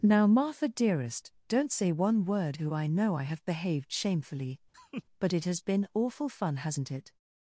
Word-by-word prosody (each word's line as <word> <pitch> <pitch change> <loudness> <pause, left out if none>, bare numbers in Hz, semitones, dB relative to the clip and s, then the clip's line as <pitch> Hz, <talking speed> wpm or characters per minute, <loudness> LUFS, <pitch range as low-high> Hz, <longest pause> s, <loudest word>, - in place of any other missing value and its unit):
Now, 210 0 +8
Martha 290 +8 +4
dearest, 185 - -1 0.2
don't 270 +4 +2
say 195 -7 +2
one 195 +5 +2
word; 185 -7 -1
who 155 0 -3
I 155 0 -1
know 190 +5 +2
I 145 - -3
have 155 +3 -6
behaved 165 -5 -2
shamefully, 140 -8 -2 0.6
but 185 -2 0
it 170 0 0
has 180 0 -1
been 195 +1 0
awful 250 +5 -1
fun, 170 - -3
hasn't 140 -1 -4
it 135 +1 -9
180 Hz, 180 wpm, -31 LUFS, 155-210 Hz, 0.6 s, Now